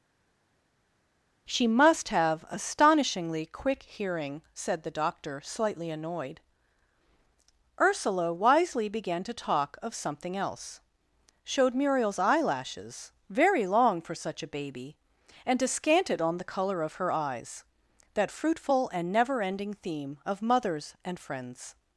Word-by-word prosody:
"She 250 -1 +2
must 295 +7 +6
have 165 -4 +2
astonishingly 190 - +3
quick 270 +11 -3
hearing," 160 -7 -6
said 180 -6 -4
the 165 - -7
doctor, 155 -2 -4
slightly 170 -3 -4
annoyed. 155 -2 -7 1.4
Ursula 210 - +2
wisely 245 - +4
began 190 -5 -4
to 235 - -7
talk 145 -8 -1
of 230 0 -7
something 180 +6 -6
else 190 -2 -6 0.6
showed 260 -2 +3
Muriel's 255 -8 +1
eyelashes, 130 - 0 0.2
very 300 - +4
long 210 -2 +4
for 170 - -9
such 160 0 -8
a 155 - -12
baby 140 0 -9 0.5
and 255 +1 +3
descanted 265 - +2
on 165 +1 0
the 180 +1 -9
colour 190 -3 -2
of 155 -1 -4
her 180 -1 -1
eyes, 140 -7 -5 0.5
that - - +1
fruitful 275 -5 0
and 175 -1 -3
never 240 +3 +2
ending 200 +2 -4
theme 150 -7 -8
of 200 +1 -4
mothers 220 -11 0
and 180 -1 -6
friends. 130 -4 -11
185 Hz, 125 wpm, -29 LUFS, 160-245 Hz, 1.4 s, must